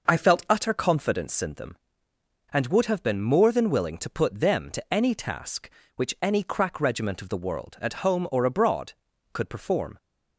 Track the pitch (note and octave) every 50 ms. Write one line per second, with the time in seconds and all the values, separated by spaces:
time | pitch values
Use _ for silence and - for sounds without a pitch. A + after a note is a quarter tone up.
0 | _ - E3 D#3+ - G3 E3+ - - - A3 G#3 - A3+ G#3+ - - F#3 E3 D3
1 | - - F#2+ F#2 D2+ - - - F#2 D#2 C#2+ - - - F2 _ _ _ _ _
2 | _ _ _ _ _ _ _ _ _ _ - C#3+ C3 B2 E3 A3+ A#3 - A3 F#3
3 | _ A2+ G#2 G2 G#2 A2+ C3+ E3 G#3+ A3+ A3+ A#3+ A3+ G#3+ D3+ G#2+ F2+ D#2+ D#2+ -
4 | - - _ - D#3+ B2 - G#2+ D3+ F#3+ F#3+ G#2 C#2+ D2 - - - _ E3+ G#3
5 | A#3+ C4 A3 - - - E2 B1 A#1+ - - - - - _ - _ _ _ -
6 | B2+ - - _ - G3 G#3 G#3 F#3+ - - - G3 F3+ - - D3+ C3 A#2 -
7 | A2+ G2+ F#2 - G2 F2+ G#2+ F2+ F2+ F#2 E2 C2+ - - - - - A#2 - -
8 | - F#3+ F#3 F3+ F3+ - C3+ B2+ B2 B2+ B2+ F3 A3+ G#3 A#2+ D2+ B1+ - - _
9 | _ _ _ _ _ _ _ - A2 _ - G#2+ - - F#3+ C#3+ E2+ D2+ - -
10 | _ _ _ _ _ _ _